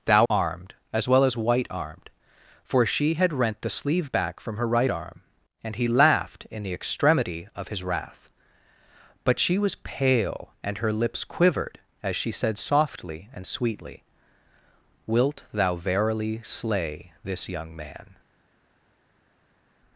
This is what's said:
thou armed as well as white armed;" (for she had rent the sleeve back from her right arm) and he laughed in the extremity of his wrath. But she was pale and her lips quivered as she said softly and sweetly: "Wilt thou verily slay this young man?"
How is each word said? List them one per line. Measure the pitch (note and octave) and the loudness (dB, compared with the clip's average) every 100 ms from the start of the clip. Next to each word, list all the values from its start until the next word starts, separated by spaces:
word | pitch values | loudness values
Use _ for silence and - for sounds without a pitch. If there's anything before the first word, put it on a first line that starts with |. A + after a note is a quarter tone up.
thou | - G#2+ A#2 | 6 6 6
armed | G#2 E2+ F2 F#2 - _ | 2 0 -4 -14 -20 _
as | A2 A#2+ | -4 4
well | C3 | 4
as | C3+ A#2+ | 4 2
white | A2+ B2 - | 2 0 0
armed;" | F2+ D2+ - - _ _ _ - - | -6 -8 -12 -20 _ _ _ -20 -20
(for | _ B2+ A2+ | _ 2 2
she | - D3 D#3+ | 2 0 2
had | F3+ | 0
rent | C#3+ A2+ G#2+ | 2 0 0
the | A#2 | 0
sleeve | - C#3+ F3 D3 | 0 2 0 0
back | G2+ E2+ - | -2 -2 -6
from | - G#2+ | -8 -4
her | A#2 | 0
right | A#2 B2+ | 2 2
arm) | E2+ E2 - _ _ _ _ | -2 -6 -14 _ _ _ _
and | A2+ | -10
he | A2+ A#2+ | -2 0
laughed | A#2+ D#3 A#2 - - - | 4 6 4 -2 -14 -10
in | G#2+ | -6
the | G2+ | -4
extremity | F2 - - C#3+ D#3+ G#2 E2 F#2+ - | -4 -4 2 4 4 0 -6 -10 -10
of | F#2 | -8
his | G2 | -6
wrath. | F2+ E2+ - - - _ _ _ _ _ _ - - _ | -2 -4 -4 -18 -20 _ _ _ _ _ _ -20 -20 _
But | - B2 | -2 0
she | - F#3+ | 2 2
was | G#2 | 0
pale | - - - C3 B2+ F#2 - - _ | -2 -12 0 2 2 0 -4 -12 _
and | G2+ G2+ | -6 -2
her | A2 | 0
lips | A2 A#2 - | 0 0 -2
quivered | - - F3 A#2 C#2+ - _ _ | -8 2 2 4 -6 -10 _ _
as | G2+ | -4
she | F#2 A#2 | -2 -4
said | - A2+ G#2 | 0 0 2
softly | - C#3+ D3+ - F2 D#2+ G2+ | 2 2 2 -4 -10 -10 -12
and | F#2 | -6
sweetly: | F#2+ - A#2+ A2 C#2+ - _ _ _ _ _ _ _ _ _ _ | -4 0 -2 -2 -10 -14 _ _ _ _ _ _ _ _ _ _
"Wilt | - A2+ C3+ - - | 0 2 2 -2 -8
thou | G#2 F#2 | 0 0
verily | F2 F2+ F#2 A2 A2 A2 A2+ | 0 0 0 0 0 -4 -4
slay | A2+ - A2+ G2+ D#2+ D2+ - _ | 0 0 0 0 -2 -6 -14 _
this | F#2+ F#2 - | -4 -2 -2
young | E2+ D#2+ | -4 -8
man?" | D#2 D#2 - - - _ _ _ _ _ _ _ _ _ _ _ _ _ _ _ _ _ | -10 -12 -12 -18 -20 _ _ _ _ _ _ _ _ _ _ _ _ _ _ _ _ _